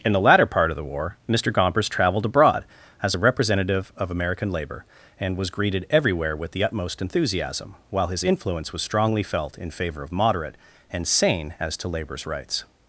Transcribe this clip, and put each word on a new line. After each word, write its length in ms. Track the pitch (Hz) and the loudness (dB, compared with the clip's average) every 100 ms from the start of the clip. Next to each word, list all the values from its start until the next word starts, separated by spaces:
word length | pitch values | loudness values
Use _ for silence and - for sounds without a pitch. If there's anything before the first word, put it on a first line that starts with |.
In 100 | 113 | 4
the 60 | 98 | 4
latter 280 | 107 185 107 | 8 8 6
part 240 | 98 82 | 2 0
of 60 | 73 | 0
the 60 | |
war 340 | 73 71 82 - - | -6 -6 -6 -8 -2
Mister 240 | 113 - | 0 2
Gompers 360 | 104 92 98 104 | 2 2 2 -2
traveled 380 | - 90 98 | 2 2 2
abroad, 400 | 107 139 147 101 - - - _ | 0 6 6 4 -8 -20 -20 _
as 100 | 101 | -4
a 60 | 95 | 2
representative 760 | 113 131 110 98 92 95 95 - | 2 2 0 2 2 0 -2 -8
of 120 | 92 | -4
American 400 | 87 87 92 104 | -2 -2 -2 -2
labor, 360 | 87 71 - - - - _ | -4 -6 -10 -14 -20 -20 _
and 160 | 95 92 | -4 -2
was 140 | 92 | -4
greeted 360 | - 101 92 90 | -2 -2 -2 2
everywhere 480 | 151 139 87 80 78 | 2 2 0 -2 -4
with 160 | 82 | -6
the 100 | - | -2
utmost 380 | 101 110 90 - | -2 -2 -6 -6
enthusiasm, 760 | 92 180 147 92 69 - - - _ | -4 -2 0 -2 -4 -8 -12 -18 _
while 180 | 95 87 | -2 0
his 160 | 90 | 0
influence 480 | 180 190 - 85 78 | 0 0 0 -4 -4
was 100 | 87 | -8
strongly 420 | - 107 110 110 | -2 0 2 0
felt 340 | 98 87 73 - | 0 -4 -4 -8
in 140 | 87 | -12
favor 300 | - 87 76 | -6 -6 -6
of 100 | 73 | -6
moderate 440 | 90 113 95 76 - - _ _ | 0 2 0 -4 -12 -20 _ _
and 160 | 90 85 | -6 -2
sane 480 | - 202 92 78 - | 2 2 0 -4 -6
as 160 | 82 - | -6 -4
to 140 | 92 | -4
labor's 360 | 82 73 69 82 | -4 -6 -8 -6
rights. 380 | 73 67 - - _ | -8 -6 -8 -8 _